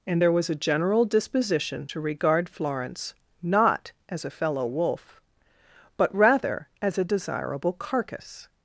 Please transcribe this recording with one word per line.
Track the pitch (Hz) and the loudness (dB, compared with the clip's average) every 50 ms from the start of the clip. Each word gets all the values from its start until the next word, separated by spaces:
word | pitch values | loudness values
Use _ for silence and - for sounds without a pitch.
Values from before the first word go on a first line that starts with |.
| _ | _
And | - 175 170 | 0 2 4
there | 175 170 | 4 6
was | 170 170 165 - | 4 4 2 0
a | 160 | -4
general | 147 - 165 147 151 170 190 208 226 240 | -2 0 0 0 2 2 2 4 2 2
disposition | 214 - 220 214 - - 262 247 202 180 151 - - - 139 143 | 4 2 0 0 2 0 0 2 2 0 0 0 -4 -6 -8 -8
to | 139 - 160 | -8 -8 -6
regard | 151 151 151 147 - 156 160 170 175 - | -4 -6 -4 0 2 2 4 2 0 -4
Florence | - - 156 147 139 131 127 127 - - - - - _ _ _ _ _ | -6 -6 -4 -4 -2 -4 -6 -6 -8 -10 -12 -12 -14 _ _ _ _ _
not | 175 170 190 208 226 202 98 - _ - _ _ _ - | -4 0 2 4 4 4 2 0 _ -14 _ _ _ -10
as | 180 160 - | -10 -8 -8
a | 143 | -10
fellow | - - 165 156 147 135 127 | -6 -4 -2 -2 -2 -2 -2
wolf, | 117 123 156 175 156 120 - - - - _ _ _ _ _ _ _ _ _ _ _ _ - - _ _ | -2 -2 0 0 0 -2 -4 -8 -20 -20 _ _ _ _ _ _ _ _ _ _ _ _ -20 -20 _ _
but | - 185 - - | 0 0 0 4
rather | 196 208 226 277 269 - - 101 - - _ _ _ | 4 6 6 6 4 0 -2 -4 -6 -8 _ _ _
as | 208 202 175 196 | -4 -2 -2 -2
a | 185 | -2
desirable | 180 214 190 - - - - - 127 139 143 - 175 | 0 -2 -4 -2 -4 -6 -4 -4 -6 -6 -2 -2 -4
carcass. | 180 _ - - - 247 - - - - - - - - - _ _ _ | -4 _ -8 -4 -2 -2 -2 -4 -10 -14 -14 -16 -20 -20 -20 _ _ _